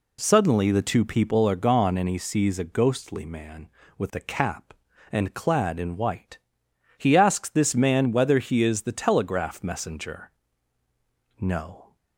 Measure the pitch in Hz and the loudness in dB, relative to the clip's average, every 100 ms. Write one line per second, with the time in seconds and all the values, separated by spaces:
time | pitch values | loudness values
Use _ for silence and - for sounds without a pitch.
0 | _ - - 214 196 107 98 101 98 120 | _ -10 4 4 6 4 4 2 2 0
1 | 110 117 107 110 107 92 120 127 98 92 | 2 0 2 2 2 2 2 2 2 0
2 | 90 90 - 107 101 92 82 - 127 131 | -2 -4 -4 0 0 -2 -6 0 0 0
3 | - 80 78 80 78 80 82 _ - - | -10 -14 -12 -14 -14 -18 -20 _ -20 -8
4 | 98 - - - 127 - _ - _ _ | -8 -6 -10 -4 -4 -4 _ -20 _ _
5 | - 110 95 - - 160 92 82 87 87 | -6 -4 -2 -2 -2 0 0 -4 -6 -4
6 | 113 82 _ - _ _ _ _ _ _ | -4 -6 _ -20 _ _ _ _ _ _
7 | 139 156 202 - - 151 147 123 135 131 | 4 6 4 2 -2 0 2 2 2 2
8 | 131 113 135 135 - 123 113 110 - - | 2 2 2 2 2 0 2 0 -6 -4
9 | - 180 95 92 80 - 90 - - 80 | 0 0 0 -4 -4 -8 -8 -8 -10 -10
10 | - - - _ _ _ _ _ _ _ | -12 -12 -18 _ _ _ _ _ _ _
11 | _ _ _ _ 92 85 78 - - _ | _ _ _ _ -4 -4 -6 -18 -20 _
12 | _ | _